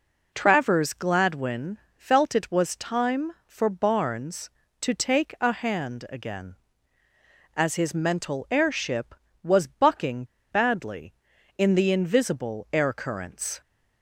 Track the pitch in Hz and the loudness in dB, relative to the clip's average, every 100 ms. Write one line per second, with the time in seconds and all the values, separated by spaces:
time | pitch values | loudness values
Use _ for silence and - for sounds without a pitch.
0 | _ _ _ - 202 240 262 170 151 - | _ _ _ 0 4 6 4 2 0 -4
1 | 180 175 190 151 127 120 151 214 _ _ | 0 2 2 0 -4 -4 -6 -10 _ _
2 | - 269 302 220 - 180 175 - - 233 | 2 2 4 -2 0 0 0 -4 -6 -2
3 | 247 262 311 - _ - 220 185 208 220 | 0 -2 -4 -10 _ -2 -2 0 0 2
4 | 139 113 143 - - _ _ _ - 233 | 0 -4 -8 -12 -16 _ _ _ -4 -2
5 | - 262 311 - 240 226 233 196 131 120 | 0 0 0 -2 -2 -2 -4 -4 -6 -8
6 | 120 127 113 98 92 92 _ _ _ _ | -12 -10 -8 -8 -10 -16 _ _ _ _
7 | _ _ _ _ _ - 160 - 165 165 | _ _ _ _ _ -2 -2 0 -2 0
8 | 165 175 - 135 - 269 320 - - 120 | 0 -2 -4 -6 -2 0 0 -2 -4 -4
9 | - - _ _ 165 190 135 _ 208 - | -6 -18 _ _ 2 2 2 _ 2 4
10 | 143 123 123 _ _ 202 247 214 110 95 | -6 -6 -10 _ _ 0 0 0 -6 -10
11 | 80 _ _ _ _ - 196 185 190 190 | -12 _ _ _ _ 0 4 4 4 2
12 | 175 240 254 143 120 107 - 156 143 - | 2 2 2 -4 -4 -8 -2 0 0 -2
13 | - 101 87 - - - _ _ _ _ | -6 -6 -8 -10 -10 -10 _ _ _ _